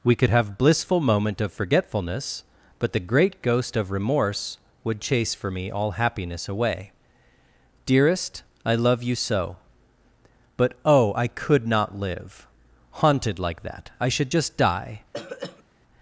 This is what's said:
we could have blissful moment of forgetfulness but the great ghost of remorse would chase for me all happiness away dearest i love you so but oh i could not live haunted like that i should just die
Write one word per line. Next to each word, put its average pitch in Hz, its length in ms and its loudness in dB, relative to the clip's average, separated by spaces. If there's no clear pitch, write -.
we 120 120 4
could 113 160 2
have 107 280 2
blissful 160 420 2
moment 107 420 2
of 104 100 -2
forgetfulness 101 920 -2
but - 140 -2
the 110 80 -2
great 127 420 2
ghost 123 340 -2
of 95 160 -2
remorse 104 680 -2
would 110 160 -4
chase 117 340 -2
for - 160 -6
me 92 200 -6
all 104 220 -4
happiness 87 560 -4
away 101 460 -4
dearest 143 580 2
i 113 120 2
love 120 280 2
you 123 120 -2
so 90 420 -4
but 123 180 2
oh 127 300 6
i 120 120 -2
could 123 400 0
not 107 300 0
live 92 480 -8
haunted 123 460 0
like 87 260 -6
that - 260 -14
i 123 80 0
should 131 240 -2
just - 280 -2
die 107 440 0